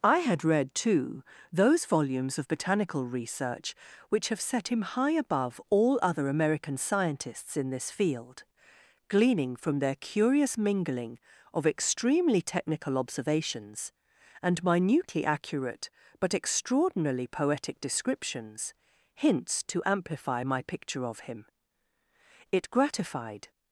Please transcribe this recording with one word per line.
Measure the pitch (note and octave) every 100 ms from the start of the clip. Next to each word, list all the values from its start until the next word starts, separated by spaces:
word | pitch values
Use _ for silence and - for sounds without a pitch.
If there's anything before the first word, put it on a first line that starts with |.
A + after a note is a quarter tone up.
I | G#3 E4
had | D#4+ E3
read, | D#3+ D#3 C3+
too, | - A#3 F3 - - - - -
those | E3 A3 E4
volumes | - D#3+ C#3 C3 C3 C#3+
of | C#3+
botanical | E3 F3 G3+ F#3+ D3
research | B2 B2 A#2 - B2+ - - - - - _
which | G#3+ -
have | A3
set | - B3 -
him | A#3
high | F#3+ - C#4
above | D#4+ C4 C#3+ B2 - -
all | G3+ A#3 C4+
other | F3+ D#3+ C#3
American | D3 D#3 D#3 - C3+
scientists | - G3 F3 C#3+ B2+ - - D3+
in | C3
this | C3 -
field, | - F#3+ B2 A#2+ B2+ - _ _ - _ _ _
gleaning | G3+ B3 G#3 B2+ B2
from | E3 C#3+
their | C3+ C3+
curious | - G#3 A3+ C#4+ C#4+ -
mingling | G#3 G3+ E3 B2+ A2+ A#2 _ - _
of | - D3+
extremely | - - - A#3+ D#4+ F4 G3+
technical | - F#3+ - D#3 - C3
observations | B2+ - C3+ D#3 - A#2 G#2 G#2 - _ _ _ - -
and | F3+ F3
minutely | F3+ F3 F#3 D4 - D#3
accurate | - D3 - D3 B2+ A2+ - _ _ _
but | F3+
extraordinarily | G3+ - - - C4 F#4 F#3+ D3+ B2+ B2+
poetic | - D3 D3 - -
descriptions, | C3+ - - C4+ - B2+ A2 G#2+ - _ _ _ _
hints | - C#4+ A3 - -
to | - F3+
amplify | - G3 F3 D#3+ - B2
my | C3+ C3
picture | - D3 - C#3 B2
of | A2
him. | - A2 G#2+ _ _ _ _ _ _ _ _ - _
It | F#3+ -
gratified | A#3+ C#4+ - F3 C#3 A#2 G#2 - _ _